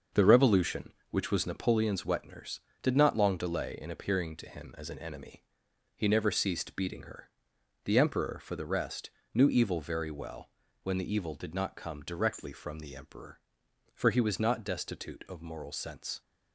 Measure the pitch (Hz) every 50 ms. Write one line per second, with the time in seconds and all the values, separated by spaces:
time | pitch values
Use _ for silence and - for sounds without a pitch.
0 | _ _ _ - 95 98 117 127 135 120 104 95 87 - - - - - - _
1 | _ _ - 95 - - 101 92 - 90 85 - - 123 117 110 110 107 101 92
2 | - 90 87 76 - - - - - - - - _ _ _ _ - 131 127 139
3 | 151 147 - 113 104 101 95 87 90 87 82 80 67 65 - - - 82 82 -
4 | - - 98 92 87 82 78 - - - - - 71 67 64 - 76 82 80 69
5 | 80 82 78 71 67 - - - _ _ _ _ _ _ _ _ _ _ _ _
6 | 107 101 104 110 104 104 - - - 98 87 - - - _ - 95 90 - -
7 | - - - - - _ _ _ _ _ _ _ _ _ _ _ _ 101 104 117
8 | 147 151 - 90 78 - 73 80 - - 90 80 78 78 95 92 78 69 - -
9 | - - _ _ _ _ _ 113 135 - - 123 117 98 92 82 73 - 82 82
10 | 80 80 76 71 64 55 60 58 - _ _ _ _ _ _ _ _ 95 95 92
11 | 92 - 104 104 90 82 76 71 - 82 78 95 95 - - - - 85 78 73
12 | 73 - 87 85 107 113 - - - 73 71 - - 76 80 78 78 71 69 69
13 | 71 _ - - - 73 - _ _ _ _ _ _ _ _ _ _ _ _ -
14 | - 117 101 123 113 107 98 - 107 113 120 - 101 - 92 85 - - - -
15 | - - 71 - - - 92 80 82 82 80 80 73 73 - - - 80 76 73
16 | - - - - _ _ _ _ _ _